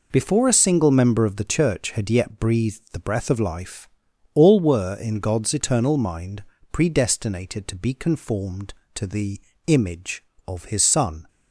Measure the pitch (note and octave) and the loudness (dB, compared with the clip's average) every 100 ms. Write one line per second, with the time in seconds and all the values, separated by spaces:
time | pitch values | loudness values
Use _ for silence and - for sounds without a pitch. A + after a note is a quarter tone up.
0 | _ C3+ - G3+ B3+ A3+ G3 F3 D#3 C3+ | _ -2 2 2 4 4 4 4 6 6
1 | B2 A2+ A2 G2+ G#2 - C#3+ F2+ - - | 4 4 0 -2 -4 0 0 0 -6 -6
2 | F#2+ A#2 - - A#2 A2+ A2 - _ - | 0 0 0 -2 0 2 0 -6 _ -10
3 | - A2 - A#2+ G2 E2 F#2 - - _ | -4 -4 -2 -2 -2 -4 -12 -16 -20 _
4 | _ _ _ - E3+ G#3+ D#3 B2 F2+ G2+ | _ _ _ 6 8 8 4 2 0 -6
5 | A2+ G#2+ G#2+ A2+ A2 D3 - A#2+ B2 D3+ | -6 -4 -2 -2 -2 -4 0 0 2 0
6 | G#2 E2+ F2+ G#2 - _ _ - E3+ D3+ | -2 -6 -10 -12 -16 _ _ -2 0 2
7 | A#2+ - A2+ F2+ F#2 G#2+ G2 F#2 A#2 C3+ | 0 -2 -4 -6 -8 -12 -10 -6 -6 -4
8 | E3 D#3 - G#2+ F#2+ F#2 G2+ - _ - | -4 -4 -4 -4 -4 -8 -12 -18 _ -10
9 | F#2+ G#2 G2+ G2+ _ _ - D3 F#2+ E2+ | -6 -4 -6 -8 _ _ 2 2 2 -6
10 | F#2+ - _ _ - F2+ - G#2 - D#3+ | -12 -14 _ _ -12 -12 -6 -2 0 2
11 | A#2 D#2+ D#2+ _ _ | -2 -6 -18 _ _